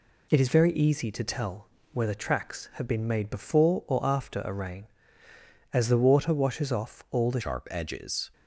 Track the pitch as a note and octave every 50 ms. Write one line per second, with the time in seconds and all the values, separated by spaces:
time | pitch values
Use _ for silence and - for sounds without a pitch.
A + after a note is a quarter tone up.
0 | _ _ _ _ _ _ - C3+ C3+ B2+ - D#3+ E3 F3 F3 D3+ D3 D3+ D3 -
1 | - A2 G2+ - - - - - A#2 G2 F2+ G2 - _ _ _ _ _ - B2+
2 | A2+ G#2+ G2+ - - - D3+ A2+ - - - - - - - - C3 A2+ A#2+ A2
3 | A2 A2+ A2+ A2 G#2 G2+ - G2+ - - - D3+ D#3 E3 F3+ F#3+ - - C3+ B2+
4 | - C3+ C#3 C#3 - - - G2+ G#2 G2 G2 G2+ F#2+ F2+ F2+ F#2+ G#2 _ _ _
5 | _ _ _ _ - - - - - - _ _ _ _ - B2 A2+ A2+ B2 A#2
6 | B2 C3 C#3 C#3+ - E3+ D#3+ C#3+ C3+ C3 - - D3+ B2+ B2+ G#2 A2 - - -
7 | - _ - B2 A#2 A#2+ B2+ B2+ - - B1+ B1 - - - F2 E2 D2+ - -
8 | - - - - - - _ _ _